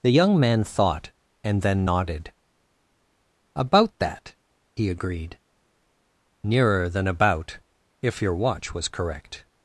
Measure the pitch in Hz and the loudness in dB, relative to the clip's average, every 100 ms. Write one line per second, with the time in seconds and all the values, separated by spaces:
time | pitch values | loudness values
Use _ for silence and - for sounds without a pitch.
0 | 127 135 190 190 120 113 104 - 98 80 | 4 4 4 4 4 2 0 0 0 0
1 | - _ _ _ 104 101 98 98 92 90 | -10 _ _ _ -2 0 2 2 2 0
2 | 90 80 - _ _ _ _ _ _ _ | -2 -8 -12 _ _ _ _ _ _ _
3 | _ _ _ _ _ - 131 196 226 _ | _ _ _ _ _ -8 2 4 4 _
4 | 80 - - _ _ _ _ - 104 85 | -6 -6 -18 _ _ _ _ -4 -4 -4
5 | 92 85 80 - _ _ _ _ _ _ | -6 -6 -10 -14 _ _ _ _ _ _
6 | _ _ _ _ 101 123 120 98 87 95 | _ _ _ _ 0 2 4 2 0 -2
7 | 95 85 104 80 - - _ _ _ _ | -2 2 2 2 -6 -18 _ _ _ _
8 | 123 - 104 87 123 - - 87 - - | -6 -2 -4 -2 -2 -4 -10 -10 -10 -6
9 | 87 73 _ - _ _ | -8 -8 _ -20 _ _